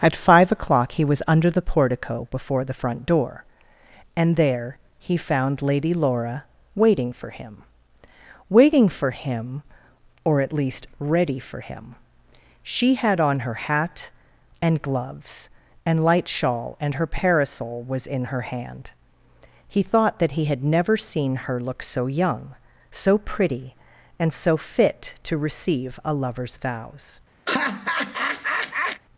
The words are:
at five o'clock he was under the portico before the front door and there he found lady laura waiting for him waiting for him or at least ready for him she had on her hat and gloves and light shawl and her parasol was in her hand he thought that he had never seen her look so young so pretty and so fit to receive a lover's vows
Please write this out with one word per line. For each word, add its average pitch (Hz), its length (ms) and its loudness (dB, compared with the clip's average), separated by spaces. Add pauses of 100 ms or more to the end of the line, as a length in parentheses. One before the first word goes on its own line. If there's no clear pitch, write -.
at 165 120 6
five 180 360 8
o'clock 135 420 0
he 156 120 0
was 143 240 2
under 160 220 4
the 170 120 0
portico 120 680 0
before 131 320 -4
the 131 120 -6
front 120 300 -4
door 151 380 0 (720)
and 165 220 4
there 127 400 0 (200)
he 175 200 -2
found 135 440 0
lady 143 320 0
laura 127 520 -2 (280)
waiting 190 380 2
for - 200 -12
him 110 260 -16 (880)
waiting 254 400 8
for 135 240 -2
him 127 500 -6 (600)
or 151 160 2
at 135 140 -2
least 139 340 -4 (120)
ready 147 380 0
for - 220 -12
him - 360 -14 (680)
she 254 300 2
had 208 260 2
on 139 200 2
her 117 160 -6
hat - 540 -4 (520)
and 165 200 2
gloves 139 680 -6 (360)
and 160 180 2
light 170 260 4
shawl 120 500 -2
and 147 140 -2
her 156 140 -2
parasol 131 800 0
was 131 220 -4
in 127 180 -2
her 123 160 -4
hand 123 500 -10 (760)
he 202 140 0
thought 220 380 2
that 156 120 2
he 151 140 -2
had 139 180 -2
never 175 320 2
seen 135 400 -2
her 123 240 -4
look 123 240 -8
so 127 240 -2
young 135 460 -2 (360)
so 196 280 2
pretty 139 580 -4 (420)
and 165 140 2
so 160 240 2
fit - 680 -2
to - 120 -2
receive 143 680 -2
a 156 80 0
lover's 127 420 -6
vows 123 640 -10 (2000)